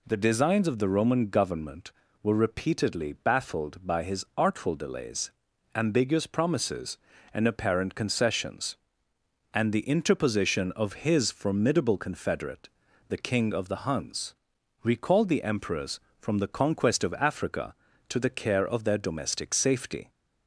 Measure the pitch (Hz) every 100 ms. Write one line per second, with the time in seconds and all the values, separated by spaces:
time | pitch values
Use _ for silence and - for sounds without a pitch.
0 | - 110 113 113 151 202 170 113 101 98
1 | 117 127 107 107 92 82 76 76 - _
2 | _ _ 104 107 113 - - 165 127 85
3 | 76 71 120 131 - 82 76 87 90 85
4 | 85 95 - - 175 - 98 76 71 64
5 | 58 - - _ _ _ _ 110 113 113
6 | 131 160 - - 170 151 - - 127 -
7 | _ - - 107 113 110 107 90 95 -
8 | 107 - 120 - - 50 - - _ _
9 | _ _ _ _ _ 104 110 104 - 156
10 | - 185 147 104 95 - 92 - 104 -
11 | 147 165 107 - 101 98 113 156 120 98
12 | - 87 - 82 71 - - _ _ _
13 | _ 98 - 123 110 92 92 95 - 127
14 | - - - _ _ _ _ _ 113 117
15 | - 190 208 147 101 107 - 80 69 -
16 | _ _ - 104 98 - 139 160 131 -
17 | 92 - 147 - 85 - - - _ _
18 | _ 127 127 - 117 98 98 117 110 104
19 | 95 80 69 - 78 - 135 131 - -
20 | - _ _ _